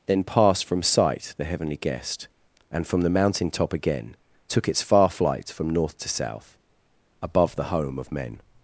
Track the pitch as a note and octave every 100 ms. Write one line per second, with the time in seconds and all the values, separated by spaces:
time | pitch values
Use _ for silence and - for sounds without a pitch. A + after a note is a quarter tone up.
0 | - G2 F#2 A#2 G#2 F#2+ - F2+ E2+ -
1 | E2 - - - D#2 F2 D#2+ D2 D#2 B1+
2 | - - - _ _ _ _ D#2+ E2 F2+
3 | F2 F#2 G2+ F#2+ E2+ - F2 D#2+ E2+ C#2
4 | A1+ - _ _ _ A#2 G2+ - - G#2
5 | F#2+ - D#2+ C2+ - - D#2+ E2 D#2+ -
6 | - - A#1+ G#1+ - _ _ _ _ _
7 | _ _ E2 F#2 E2 - D2 F2 C#2+ C2
8 | B1+ D2 B1 G#1+ _ _